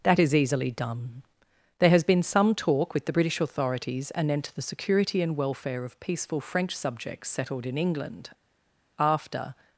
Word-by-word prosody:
"That 180 -1 +6
is 160 -5 +5
easily 140 -3 +3
done. 120 +1 -7 0.6
There 175 -1 +7
has 175 -2 +7
been 180 0 +4
some 205 +5 +4
talk 155 -4 0
with 150 - -2
the - - -2
British 170 0 +1
authorities 130 -3 -3
anent 145 -3 -2
the - - -7
security 195 +6 +1
and 165 -2 -2
welfare 135 -2 -3
of 125 - -13
peaceful 165 -4 -4
French 180 +6 -2
subjects 120 -7 -6
settled 130 -2 -5
in 130 +3 -4
England. 170 -4 -3 0.7
After 150 0 0
150 Hz, 160 wpm, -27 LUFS, 130-175 Hz, 0.7 s, There